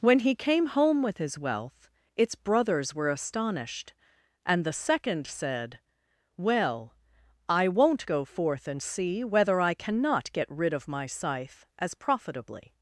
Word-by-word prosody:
When 250 +3 +8
he 265 +1 +3
came 305 +7 +3
home 290 0 +4
with 210 -8 -2
his 150 -4 -4
wealth 125 -4 -6 0.3
its 230 0 +3
brothers 205 - +1
were 150 -1 -1
astonished, 155 - -4 0.5
and 175 -1 +3
the 160 - -1
second 240 - 0
said, 120 -5 -5 0.6
"Well, 180 - 0 0.5
I 180 +2 +4
won't 270 - +4
go 150 -6 0
forth 150 -2 -3
and 140 -1 -5
see 185 - -3
whether 205 -5 +4
I 175 -1 +3
cannot 235 - 0
get - - -2
rid 165 +3 -1
of 145 -4 -4
my 140 -2 -5
scythe 130 +1 -6
as 180 -1 -3
profitably." 160 - -4
175 Hz, 150 wpm, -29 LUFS, 140-230 Hz, 0.6 s, When